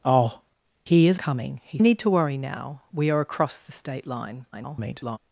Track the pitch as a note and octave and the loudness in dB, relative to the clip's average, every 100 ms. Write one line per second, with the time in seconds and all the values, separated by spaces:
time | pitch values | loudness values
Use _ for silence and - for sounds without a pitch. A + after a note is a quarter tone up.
0 | C3+ C3 A#2 - _ _ _ _ - E3+ | 4 4 4 -4 _ _ _ _ 4 6
1 | E3 F3+ - B2+ C3+ C3+ _ C#3 A3+ A3 | 6 4 -2 -4 -6 -12 _ 2 4 4
2 | A3 F#3 D3+ C#3 C3+ C3+ C3 C#3+ _ D#3 | 2 2 2 -4 -8 -8 -10 -14 _ -2
3 | D3+ D3+ D3 - D3+ - - - - C3 | 0 0 -2 -2 -2 -2 -16 -14 -10 -10
4 | - A#2+ A2 B2 B2+ - B2 D3 G#2 - | -8 -10 -10 -12 -16 -14 -12 -8 -8 -8
5 | A#2+ A2 _ | -10 -10 _